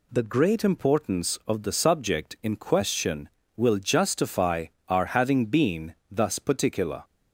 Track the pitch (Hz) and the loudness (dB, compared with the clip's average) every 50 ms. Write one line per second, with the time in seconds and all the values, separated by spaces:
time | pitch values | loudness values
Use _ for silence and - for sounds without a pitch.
0 | _ _ 117 123 117 107 - 123 156 190 226 220 - 202 175 - - 135 147 151 | _ _ -2 -2 -2 0 2 2 2 2 2 2 2 0 0 2 2 2 2 2
1 | - - 95 87 87 - - - _ - 110 110 104 101 95 - - 156 175 156 | 0 -2 -2 -2 -2 -4 -4 -6 _ -4 -4 -2 -2 -4 -4 2 2 2 2 2
2 | 120 101 87 76 - _ - _ - - 107 - - - 156 190 202 - - - | 0 -2 -2 -2 -4 _ -18 _ -4 -4 -4 -4 0 0 2 2 2 0 -4 -2
3 | - 92 80 73 73 - _ _ _ _ _ - 117 123 107 101 95 - 139 156 | -2 -2 -4 -4 -10 -16 _ _ _ _ _ 0 2 2 2 2 0 2 2 2
4 | 196 - - - 147 120 - 104 92 87 85 82 80 - _ _ _ - 92 92 | 2 2 0 -4 -4 -2 0 0 0 2 0 -2 -4 -8 _ _ _ 0 0 0
5 | 90 - - 127 127 127 139 131 117 107 107 165 156 104 85 80 80 82 - _ | 0 2 2 0 2 4 2 0 0 0 0 0 0 0 -2 -6 -10 -12 -14 _
6 | _ _ 98 95 110 104 - - _ - 139 - - 131 - 104 90 78 69 - | _ _ -2 -2 0 0 -2 -4 _ -2 -2 0 0 -2 0 -2 -4 -4 -4 -10
7 | - _ _ _ _ _ | -12 _ _ _ _ _